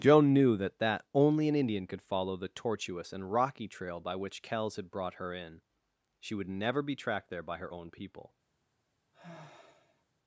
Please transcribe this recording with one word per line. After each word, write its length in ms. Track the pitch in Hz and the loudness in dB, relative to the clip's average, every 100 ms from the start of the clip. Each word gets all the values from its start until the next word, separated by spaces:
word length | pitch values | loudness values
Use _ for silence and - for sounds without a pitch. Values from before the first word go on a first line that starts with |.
Joan 320 | 131 151 143 | 10 8 8
knew 240 | 139 135 104 | 6 6 4
that 220 | 95 _ | -2 _
that 260 | 110 104 _ | 0 0 _
only 340 | 139 147 156 151 | 4 4 4 2
an 60 | |
Indian 320 | 147 127 101 | 2 0 -2
could 160 | 92 95 | -4 -10
follow 340 | _ 95 92 | _ -2 -2
the 120 | 95 92 | -4 -8
tortuous 640 | - 120 104 - 87 - | -6 -6 -4 -6 -8 -10
and 180 | 98 95 | -10 -2
rocky 360 | 113 131 - 104 | 0 0 -4 -12
trail 320 | - 90 87 | -10 -8 -8
by 160 | 87 | -6
which 260 | 95 95 - | -6 -6 -10
Kells 340 | - 117 110 | -6 -4 -4
had 140 | 104 90 | -6 -10
brought 240 | 101 92 | -6 -6
her 160 | - 92 | -6 -10
in. 300 | 90 82 82 _ _ _ _ _ _ | -8 -12 -16 _ _ _ _ _ _
She 140 | - | -8
would 160 | 107 92 | -6 -6
never 320 | 95 110 135 | -2 -2 -2
be 140 | 143 | -4
tracked 340 | 135 - 101 _ | -6 -4 -4 _
there 140 | 87 | -10
by 140 | 80 82 | -8 -10
her 120 | 85 | -10
own 220 | 87 85 | -12 -14
people. 420 | - 98 - - _ _ _ _ _ _ _ _ _ 175 160 151 - - _ _ _ _ _ | -14 -14 -14 -20 _ _ _ _ _ _ _ _ _ -20 -20 -20 -20 -20 _ _ _ _ _